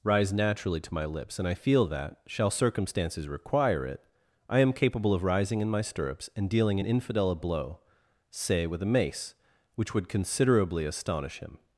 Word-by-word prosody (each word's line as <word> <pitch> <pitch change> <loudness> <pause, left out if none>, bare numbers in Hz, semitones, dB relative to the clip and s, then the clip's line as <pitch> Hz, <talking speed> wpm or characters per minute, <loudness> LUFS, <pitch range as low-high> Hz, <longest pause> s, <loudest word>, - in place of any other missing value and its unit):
rise 105 -1 +3
naturally 105 -5 0
to 85 - -11
my 80 -2 -2
lips, 80 +9 -8
and 95 - -1
I 90 - 0
feel 130 +5 +4
that, 75 -2 -7
shall 100 - 0
circumstances 100 - -1
require 70 -2 +1
it, 65 +1 -8 0.5
I 125 - +4
am 130 -1 +6
capable 125 -6 +2
of 95 -2 -1
rising 100 +4 +1
in 105 - -1
my 105 -1 +1
stirrups 70 -10 -5
and 100 -2 -2
dealing 110 -3 +3
an 100 - -1
infidel 115 -5 +1
a - - 0
blow 80 -1 -5 0.5
say 85 -2 0
with 85 +3 -5
a 100 - -2
mace 125 +3 0 0.4
which 110 -2 -3
would 100 -4 -1
considerably 95 - +2
astonish 75 - -4
him. - - -15
100 Hz, 185 wpm, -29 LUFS, 85-110 Hz, 0.5 s, am